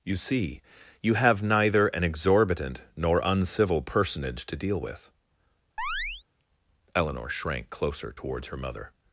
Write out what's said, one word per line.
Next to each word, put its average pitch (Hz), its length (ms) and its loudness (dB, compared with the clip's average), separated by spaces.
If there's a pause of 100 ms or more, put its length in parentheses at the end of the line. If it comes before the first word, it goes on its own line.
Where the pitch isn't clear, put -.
You 95 120 -4
see 92 460 -4 (420)
you 113 120 4
have 110 260 4
neither 107 460 4
an 85 160 0
exorbitant 85 800 2 (120)
nor 82 280 2
uncivil 95 600 2
personage 69 640 -2
to - 80 -6
deal 92 260 -4
with." 55 300 -12 (1800)
Eleanor 67 320 -2
shrank 67 420 -6
closer - 460 -6
towards 65 320 -8
her 69 100 -12
mother. 64 360 -10 (180)